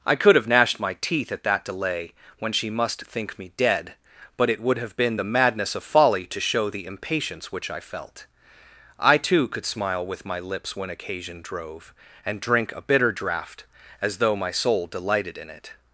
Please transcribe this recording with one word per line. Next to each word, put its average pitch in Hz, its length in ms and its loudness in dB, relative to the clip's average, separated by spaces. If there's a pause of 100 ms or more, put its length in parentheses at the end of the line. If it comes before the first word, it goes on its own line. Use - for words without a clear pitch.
I 147 100 4
could 196 200 8
have 113 120 6
gnashed 120 320 6
my 95 200 -4
teeth 151 320 -2
at 101 120 -8
that 101 220 0
delay 92 480 -4 (260)
when 110 140 -4
she 110 160 -4
must 113 360 -2
think - 320 -8
me 92 180 -12
dead, 98 380 0 (420)
but 123 140 2
it 113 120 -2
would 123 180 2
have 113 180 -8
been 117 200 0
the 101 80 -2
madness 110 520 0
of 98 80 -6
folly 110 440 4
to - 120 -8
show 107 300 0
the 98 160 -8
impatience 98 640 -8
which - 180 -8
I 80 100 -8
felt. - 460 -14 (720)
I 147 200 6
too 147 300 2
could - 180 -8
smile 92 400 -2
with 92 200 -8
my 90 140 -4
lips 92 360 -8
when 95 140 -6
occasion 87 520 -10
drove, 82 520 -10 (300)
and 104 160 -6
drink 117 320 0
a 101 100 -12
bitter 127 300 4
draught 87 540 -6 (360)
as 101 160 -2
though 110 180 4
my 92 160 -4
soul 95 360 0
delighted 92 500 -2
in 80 120 -12
it. 78 240 -18 (200)